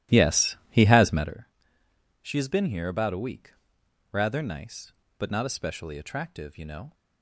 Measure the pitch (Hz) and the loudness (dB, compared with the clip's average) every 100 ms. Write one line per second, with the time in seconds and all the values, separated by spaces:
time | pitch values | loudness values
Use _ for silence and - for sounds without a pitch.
0 | _ 117 78 - - - _ - 107 120 | _ 4 6 4 0 -4 _ 4 8 8
1 | 104 80 73 - - _ _ _ _ _ | 6 2 -4 -10 -20 _ _ _ _ _
2 | _ _ - 143 135 190 190 92 87 92 | _ _ -6 -6 -2 -2 -2 -2 -4 -2
3 | 107 92 123 - _ _ _ _ _ _ | -2 -2 -6 -10 _ _ _ _ _ _
4 | _ 101 107 139 139 76 - - - _ | _ -2 -2 -2 -6 -8 -12 -18 -20 _
5 | _ _ 101 104 131 - 80 - 82 73 | _ _ -6 -4 -4 -6 -8 -8 -12 -12
6 | - 139 160 - 73 - 78 76 139 _ | -10 -10 -10 -12 -14 -14 -14 -12 -14 _
7 | _ _ | _ _